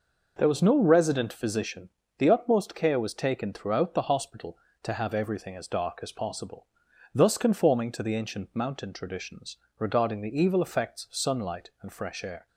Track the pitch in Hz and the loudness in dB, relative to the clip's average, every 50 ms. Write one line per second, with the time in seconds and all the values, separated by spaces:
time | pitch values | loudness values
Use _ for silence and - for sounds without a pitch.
0 | _ _ _ _ _ _ _ - - 151 147 - 170 202 285 294 220 151 160 175 | _ _ _ _ _ _ _ 2 2 2 4 4 4 4 6 6 8 8 8 8
1 | 165 156 147 131 120 104 - - - 113 101 110 104 - - 90 90 - _ _ | 6 4 2 0 0 -2 -4 -4 -4 -2 -2 -2 -4 -4 -8 -12 -18 -20 _ _
2 | _ _ _ - 135 156 220 240 - - 233 208 190 - - - - 160 143 127 | _ _ _ 2 6 6 6 4 4 2 2 2 2 -2 -6 -2 0 2 2 2
3 | 113 101 - - - 135 131 - - 101 95 - - 101 107 123 175 180 - 151 | -2 -4 -4 -2 -2 -2 -2 -2 -4 -8 -8 -6 -4 -2 2 2 0 0 0 -4
4 | 135 - 139 135 - _ - - - 85 - _ _ _ _ _ - - 107 107 | 0 0 0 0 0 _ -14 -14 -14 -14 -14 _ _ _ _ _ -8 -6 -4 -4
5 | 113 107 110 107 107 107 107 92 - 95 92 92 85 - - 92 87 85 - - | -4 -2 -2 -2 -2 -2 -4 -6 -6 -12 -12 -12 -8 -4 -4 -2 -2 -4 -6 -8
6 | - - - - 110 107 - - - - - - _ _ _ _ _ _ _ _ | -14 -12 -8 -6 -6 -6 -6 -8 -12 -12 -14 -18 _ _ _ _ _ _ _ _
7 | - _ _ 117 160 220 - - - 233 202 - - 156 131 117 117 120 - - | -20 _ _ 4 4 4 4 2 2 2 2 4 4 4 4 4 0 -4 -6 -4
8 | 104 110 107 113 113 107 - 107 92 - _ 117 117 135 143 - - 98 90 - | -4 -2 -2 -2 -4 -6 -8 -8 -10 -6 _ -4 -4 -4 -6 -8 -12 -12 -10 -10
9 | 101 92 95 90 - - - - - - - _ _ _ _ _ 110 104 127 120 | -8 -8 -8 -8 -8 -12 -14 -16 -16 -18 -18 _ _ _ _ _ -4 0 2 2
10 | 117 110 110 104 104 107 113 143 175 190 185 185 170 - - 131 113 - _ - | 2 2 -2 -6 -6 -4 0 2 2 2 4 2 0 0 -2 -2 -2 -2 _ -18
11 | - _ - - - 143 135 127 104 90 85 87 - - _ _ - 98 - - | -18 _ -8 -4 -2 -2 -2 -2 -2 -6 -6 -8 -12 -18 _ _ -18 -16 -10 -8
12 | 107 90 - - - 95 87 82 - _ _ | -8 -8 -8 -8 -10 -10 -10 -12 -16 _ _